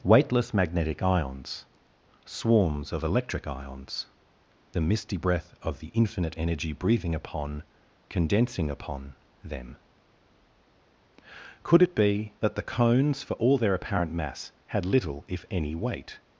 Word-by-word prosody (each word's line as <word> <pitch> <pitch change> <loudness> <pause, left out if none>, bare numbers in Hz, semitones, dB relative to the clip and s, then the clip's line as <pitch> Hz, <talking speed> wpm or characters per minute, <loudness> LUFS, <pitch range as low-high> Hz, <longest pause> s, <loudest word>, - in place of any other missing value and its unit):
Weightless 125 -1 +6
magnetic 85 -6 0
ions; 75 -8 -1 0.6
swarms 90 -11 +2
of - - -3
electric - - -1
ions; 65 0 -7 0.6
the - - -1
misty 105 +5 0
breath 90 -1 -1
of - - -5
the 80 - -12
infinite 105 -7 +1
energy 80 -1 -2
breathing 90 +1 +1
upon, 75 -1 -6 0.4
condensing 95 - +1
upon, 70 -1 -8 0.3
them. 60 -2 -10 1.9
Could 170 +1 +8
it 180 0 +6
be 105 0 +2
that 105 - 0
the - - -2
Cones 130 +4 +3
for - - -4
all 130 +4 +4
their 110 -6 +2
apparent 90 -3 -1
mass 75 -5 -5
had - - -2
little, 90 - +1
if 90 0 -6
any, 80 -6 -2
weight? 80 - -5
90 Hz, 130 wpm, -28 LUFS, 75-110 Hz, 1.9 s, Could